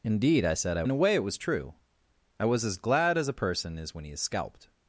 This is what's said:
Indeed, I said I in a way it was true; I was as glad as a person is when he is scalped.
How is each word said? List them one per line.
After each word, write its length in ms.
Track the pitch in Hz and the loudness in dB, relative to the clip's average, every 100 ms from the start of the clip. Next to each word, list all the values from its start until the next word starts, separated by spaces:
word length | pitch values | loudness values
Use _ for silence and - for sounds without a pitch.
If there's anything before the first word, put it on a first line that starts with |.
Indeed, 420 | 113 107 131 156 | 0 2 4 4
I 100 | 85 | 4
said 220 | 80 90 82 | 0 0 0
I 60 | |
in 80 | 82 | 0
a 60 | 135 | 2
way 180 | 190 | 4
it 100 | 196 | 2
was 140 | 101 - | 0 -4
true; 380 | - 120 67 - _ _ _ _ _ _ | -2 -4 -4 -16 _ _ _ _ _ _
I 60 | |
was 220 | 110 120 113 | 0 2 0
as 100 | 92 | -2
glad 400 | 110 143 170 165 | 0 2 2 2
as 140 | 139 | -2
a 40 | |
person 440 | - 95 87 85 82 | -2 -2 -2 -6 -8
is 160 | 80 | -10
when 100 | 82 | -12
he 80 | 76 | -12
is 80 | 73 | -8
scalped. 480 | - 104 58 - - _ | -6 -4 -6 -10 -20 _